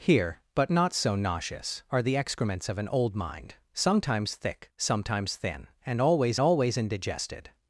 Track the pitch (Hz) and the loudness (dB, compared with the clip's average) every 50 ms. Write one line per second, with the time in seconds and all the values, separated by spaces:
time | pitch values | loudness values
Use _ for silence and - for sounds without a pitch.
0 | - - 165 110 87 82 82 _ _ _ _ - 135 - 175 170 175 180 - - | 4 4 4 4 4 0 -6 _ _ _ _ 0 2 4 4 2 2 2 0 0
1 | - 120 101 98 101 95 85 82 - - 76 - - - - - _ _ - 127 | 0 0 0 2 0 0 -2 -2 -6 -8 -10 -8 -10 -10 -10 -10 _ _ 0 0
2 | 117 131 131 139 139 - - - 120 104 95 87 - - 98 98 104 98 - 131 | 2 2 0 0 -2 -2 -2 -2 0 0 0 -2 -4 -4 -4 -4 -4 0 0 2
3 | 123 117 95 107 90 73 69 80 78 - - _ _ _ _ - - 180 202 214 | 2 2 0 -2 -4 -4 -6 -10 -14 -16 -18 _ _ _ _ 0 2 4 4 4
4 | - 143 117 104 104 - - - - 98 - _ - _ _ - - - 123 104 | 2 2 0 0 0 -4 -6 -4 -6 -6 -6 _ -16 _ _ -6 -2 0 0 0
5 | 98 - 110 104 101 95 - - - 95 76 69 69 - _ _ _ 139 120 117 | 0 -2 -2 -2 -2 -4 -6 -4 -6 -6 -6 -6 -14 -18 _ _ _ -4 -2 2
6 | 127 156 175 151 127 120 113 127 135 165 175 147 127 123 - 127 110 104 107 95 | 2 2 4 4 2 2 2 2 4 4 4 4 2 0 0 -2 -2 -2 -4 -4
7 | - 107 85 - - - - - - - _ _ _ | -4 -6 -6 -6 -8 -10 -10 -14 -14 -20 _ _ _